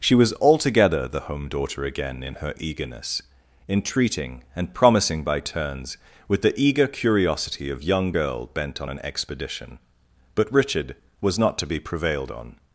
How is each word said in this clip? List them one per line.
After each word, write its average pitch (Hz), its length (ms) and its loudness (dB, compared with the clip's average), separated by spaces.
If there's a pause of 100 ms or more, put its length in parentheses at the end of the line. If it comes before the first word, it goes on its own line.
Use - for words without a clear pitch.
She - 140 4
was 120 260 6
altogether 107 680 4
the 69 140 -6
home 71 260 -8
daughter 69 380 -4
again 67 380 -6
in 67 120 -10
her 73 220 -6
eagerness, 71 640 -8 (480)
entreating 98 720 0 (140)
and 87 180 -4
promising 104 500 4
by 73 180 0
turns 69 540 -8 (320)
with 98 140 2
the - 180 2
eager 139 280 4
curiosity 90 840 0
of 67 140 -8
young 92 280 2
girl 67 460 -2
bent 71 260 -6
on 69 100 -6
an 69 140 -8
expedition, 65 760 -10 (560)
but 107 180 0
Richard 82 440 0 (260)
was 95 160 0
not 110 220 2
to 82 60 -6
be 76 140 -4
prevailed 78 500 -4
on. 58 260 -14 (180)